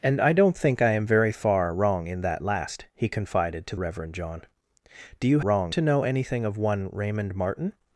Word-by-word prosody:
"And 135 +2 +2
I 150 - +5
don't 190 0 +5
think 135 -6 +1
I 115 -2 +5
am 105 0 0
very 110 0 +4
far 95 -6 +1
wrong 95 -3 +1
in 90 +1 -7
that 90 - -3
last," 105 0 -4
he 115 - -1
confided 85 -6 -3
to - - -7
Reverend 80 -2 -7
John. 85 -2 -8 0.8
"Do 125 - -1
you 145 +3 +5
wrong 100 -5 +1
to - - 0
know 145 -3 +3
anything 125 -2 -2
of 105 0 -3
one 105 -2 -1
Raymond 105 -1 -4
Martin?" 100 - -3
105 Hz, 205 wpm, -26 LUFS, 90-125 Hz, 0.8 s, I